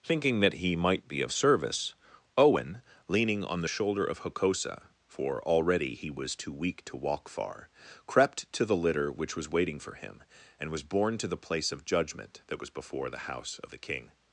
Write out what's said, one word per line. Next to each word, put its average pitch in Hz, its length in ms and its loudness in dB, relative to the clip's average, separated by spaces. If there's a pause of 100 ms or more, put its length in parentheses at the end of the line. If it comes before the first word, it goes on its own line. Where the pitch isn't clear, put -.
Thinking 143 360 2
that 98 140 6
he 90 220 0
might 90 320 2
be 71 140 -4
of 62 100 -2
service, 107 600 2 (420)
Owen, 104 460 4 (260)
leaning 104 360 0
on 87 180 -2
the 82 80 -2
shoulder 101 380 0
of - 140 -4
Hokosa, - 680 -2 (220)
for 67 340 -4
already 82 520 2
he 80 140 -10
was 67 280 -6
too - 160 -10
weak 85 320 -4
to - 100 -10
walk 71 320 -4
far, - 420 -8 (380)
crept - 460 4
to 120 120 0
the 104 120 4
litter 76 340 2
which 78 240 -6
was 76 140 -6
waiting 82 300 0
for - 160 -14
him, - 280 -14 (340)
and 78 140 -8
was 78 140 -6
borne 104 320 0
to 104 100 -6
the 85 100 -2
place - 360 -4
of 69 100 -10
judgment - 640 -2
that 73 140 -8
was 69 100 -10
before 65 380 -8
the 64 180 -10
house 62 320 -10
of - 120 -16
the - 80 -18
king. 65 340 -8 (200)